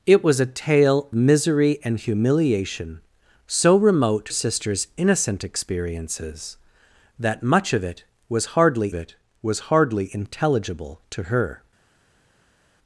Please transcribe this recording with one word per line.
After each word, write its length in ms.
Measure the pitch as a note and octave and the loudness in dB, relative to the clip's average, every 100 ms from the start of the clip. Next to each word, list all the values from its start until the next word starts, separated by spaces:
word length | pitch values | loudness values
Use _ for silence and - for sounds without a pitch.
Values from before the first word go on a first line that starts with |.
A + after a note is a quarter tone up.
| - | 4
It 160 | F#3+ | 4
was 160 | E3+ C3 | 4 2
a 80 | B2+ | 0
tale 640 | - - D3 C#3 C#3 - | -4 0 4 4 2 0
misery 640 | A2+ B2+ D3+ E3 D3 D3 D3 | 2 4 4 2 2 2 0
and 160 | A#2+ A2 | -4 -4
humiliation 1000 | - G#2 A#2+ D3+ D#3 G2+ F#2+ - E2 D#2+ _ _ _ _ _ | -2 0 2 2 2 0 -2 -8 -12 -14 _ _ _ _ _
so 280 | - E3+ | 2 4
remote 540 | G3 G#3+ E3+ A#2 G#2+ - | 6 4 4 2 0 -4
sister's 580 | - A#2+ - G#2+ G2+ - - | -6 -4 -4 -4 -6 -6 -2
innocent 460 | F#3 F#3+ - G2 | 0 0 -2 -6
experiences 1160 | F#2+ - - F2+ F2 E2 E2 - D#2+ D#2 - - _ _ _ _ _ - | -6 -10 -6 -4 -4 -6 -8 -10 -12 -12 -18 -20 _ _ _ _ _ -6
that 240 | A#2 G#2+ | -4 -2
much 320 | A#2+ F3+ F#3 | 0 0 0
of 80 | A#2 | -4
it 220 | F2+ F2 _ _ _ | -4 -10 _ _ _
was 260 | A#2 - | -4 -2
hardly 400 | - E3 A#2 G#2 | 2 2 2 -4
it 240 | E2+ D#2+ _ _ _ | -4 -10 _ _ _
was 280 | A2 G#2 - | -6 -6 0
hardly 420 | D#3+ D3 G#2+ F#2+ | 2 2 0 -4
intelligible 920 | G#2 G2 - D#3 B2+ F#2+ E2 D2 D2 _ | -6 -8 -4 0 0 -4 -10 -12 -16 _
to 120 | - | -12
her. 420 | E2+ B2 F2+ - _ _ _ _ _ _ _ _ _ _ _ _ | -4 -2 -2 -8 _ _ _ _ _ _ _ _ _ _ _ _